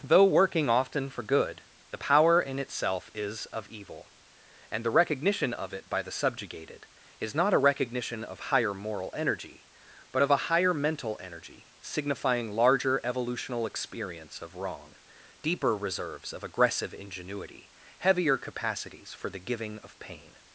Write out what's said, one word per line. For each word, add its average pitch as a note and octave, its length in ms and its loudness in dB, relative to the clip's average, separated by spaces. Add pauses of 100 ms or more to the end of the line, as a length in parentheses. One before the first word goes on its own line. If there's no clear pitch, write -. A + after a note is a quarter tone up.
Though D#3+ 220 8
working E3+ 420 4
often C3 440 2
for - 100 -6
good, G#2+ 400 0 (300)
the G#2 60 -6
power D#3+ 460 4
in C3+ 160 -4
itself F#2+ 560 -4
is G#2+ 340 -6
of G#2+ 220 -8
evil; F#2+ 380 -14 (640)
and A2 140 -4
the A#2 120 4
recognition D#3 560 2
of - 200 -6
it - 160 -10
by F#2+ 120 0
the - 100 -8
subjugated F#2+ 760 -6 (320)
is A2 160 -4
not F#3 180 4
a C#3 120 4
recognition A#2+ 580 0
of - 240 -10
higher A#2 260 2
moral G2 400 -4
energy, G#2+ 540 -4 (460)
but C3 100 4
of C#3 80 4
a C#3 220 4
higher F3+ 200 4
mental D3 480 -2
energy - 640 -14
signifying C3 680 -2
larger C3 520 4
evolutional A#2+ 640 -2
experience F#2 760 -8
of E2+ 140 -12
wrong, F2 440 -8 (440)
deeper C3+ 340 2
reserves F#2 560 -6
of F#2+ 120 -8
aggressive A2+ 500 2
ingenuity, F#2 800 -10 (280)
heavier E3+ 360 4
capacities - 760 -8
for - 160 -6
the F2+ 100 -8
giving G#2+ 380 -6
of - 200 -18
pain. - 380 -16 (180)